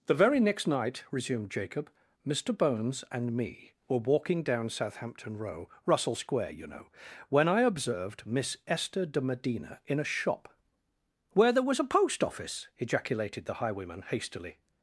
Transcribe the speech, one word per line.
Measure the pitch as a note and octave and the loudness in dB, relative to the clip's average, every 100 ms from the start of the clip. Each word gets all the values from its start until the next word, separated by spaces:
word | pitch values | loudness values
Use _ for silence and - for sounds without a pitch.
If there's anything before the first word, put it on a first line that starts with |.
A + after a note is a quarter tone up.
| - | 0
"The | |
very | C#3+ G#3+ C#4+ | 6 6 6
next | G#3 G3+ | 2 2
night," | - C#3 A2+ - - | 0 2 0 -4 -8
resumed | C3+ B2 A#2+ G2+ | -6 -2 -4 -2
Jacob, | B2 G2 - - _ _ _ | -6 -4 -6 -8 _ _ _
"Mister | C3+ D3 - | -4 -2 -2
Bones | A3+ D#3 A2 B2 C3+ - | 2 2 2 -2 -4 -8
and | B2+ A#2+ A#2+ | -4 -2 -2
me | A2 - - _ _ | -4 -6 -20 _ _
were | B2+ | -2
walking | A2+ D3 - E3+ | 2 0 2 -2
down | D3 A#2+ A2+ | 0 -2 -2
Southampton | - G#2+ - A#2+ - G#2+ G#2+ | -4 -6 -6 -12 -10 -12 -8
Row, | G#2+ D#2+ F2+ - - | -8 -8 -14 -6 0
Russell | D#3 - | 2 2
Square, | A#2 - C3 E2 | -4 -2 -2 -4
you | D#2 - | -8 -14
know, | - - - - - - | -14 -18 -20 -20 -20 2
when | C#3+ E3 | 4 6
I | G#3 | 4
observed | B3 E3 B2 F2+ F#2+ - | 4 2 -4 -4 -6 -8
Miss | G#2 B2 B2+ - - | -2 -2 -2 -8 -4
Esther | E3 - F#3+ | -2 -2 -4
de | F3 C#3+ | -2 0
Medina | C3 B2+ C3 A2+ - - - | -2 -2 -2 -4 -6 -14 -2
in | C#3+ | -2
a | |
shop," | D3 - - - - _ _ _ _ _ _ _ _ | 0 -2 -2 -2 -8 _ _ _ _ _ _ _ _
"Where | F#3 A#3 | 6 6
there | B3 B3+ | 6 4
was | C4 | 2
a | C4+ | 4
post | F#4+ F4+ - | 4 4 2
office?" | - - F#2+ - - _ | -2 -2 -10 -10 -12 _
ejaculated | A#2+ B2 - A2 G#2 - F2 | -2 -2 0 -2 -2 -6 -8
the | |
highwayman, | F#2 A#2 G2+ F2+ E2+ | -4 -4 -4 -8 -12
hastily. | - A#2 - - F2 - _ _ | -6 -6 -4 -10 -12 -14 _ _